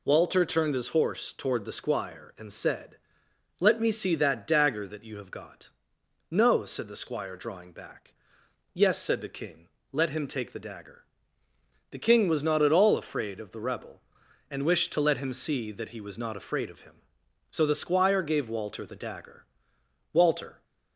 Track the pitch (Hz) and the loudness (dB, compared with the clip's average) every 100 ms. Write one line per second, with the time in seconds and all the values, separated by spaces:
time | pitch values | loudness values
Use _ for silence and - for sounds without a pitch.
0 | - 151 170 185 175 165 156 131 117 160 | 4 4 4 2 2 2 0 0 0 2
1 | 127 98 - - 135 120 107 - - 135 | 2 -2 -10 -4 -2 -2 -2 -4 0 -2
2 | 95 80 78 - 107 - 160 117 - - | -2 -12 -18 -14 -6 0 0 0 -10 -20
3 | _ _ _ _ _ _ 247 240 226 - | _ _ _ _ _ _ 4 4 4 4
4 | 190 151 143 123 - 156 147 107 98 104 | 4 2 2 0 0 2 2 0 -8 -10
5 | 110 104 95 101 85 - - _ _ _ | -12 -12 -10 -14 -14 -20 -20 _ _ _
6 | _ _ _ 175 240 160 101 - 104 104 | _ _ _ 2 4 4 0 -4 -4 -8
7 | - 117 98 92 117 95 90 85 87 - | -6 -6 -6 -8 -8 -10 -14 -16 -16 -18
8 | _ _ _ _ _ _ _ 170 190 - | _ _ _ _ _ _ _ 0 2 4
9 | - 120 104 - 104 80 85 _ _ 135 | 2 0 -4 -10 -12 -12 -20 _ _ -2
10 | 160 151 139 139 120 107 104 92 76 - | -2 -2 -4 -4 -4 -10 -12 -14 -16 -20
11 | _ _ _ _ _ _ _ _ _ 135 | _ _ _ _ _ _ _ _ _ -4
12 | - 233 190 156 156 156 147 160 214 135 | 4 4 4 2 2 2 4 6 6 4
13 | - 131 107 95 107 113 117 117 71 69 | -2 -6 -4 -8 -10 -6 -6 -6 -10 -20
14 | _ _ _ _ _ 139 143 175 - - | _ _ _ _ _ -2 0 2 2 2
15 | 147 135 135 123 - 139 107 104 110 117 | 2 0 0 2 2 0 -4 -8 -10 -8
16 | 101 107 117 104 - 147 107 85 - - | -10 -6 -6 -8 -6 -4 -4 -10 -20 -20
17 | _ _ _ _ _ - 151 143 - 180 | _ _ _ _ _ 0 2 2 2 2
18 | 190 190 156 151 117 113 104 - 104 101 | 2 2 0 -2 0 -4 -4 -8 -12 -8
19 | 113 92 - - _ _ _ _ _ _ | -8 -8 -14 -20 _ _ _ _ _ _
20 | _ 160 175 - - - _ _ _ | _ 4 4 2 -8 -16 _ _ _